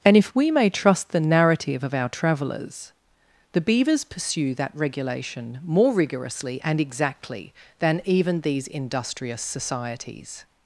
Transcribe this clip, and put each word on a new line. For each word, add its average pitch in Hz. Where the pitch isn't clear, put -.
And 202
if -
we 285
may 262
trust -
the 175
narrative 160
of 135
our 127
travellers, -
the 175
beavers 262
pursue 143
that 139
regulation 127
more 185
rigorously 131
and 156
exactly 131
than 165
even 180
these 139
industrious 127
societies. -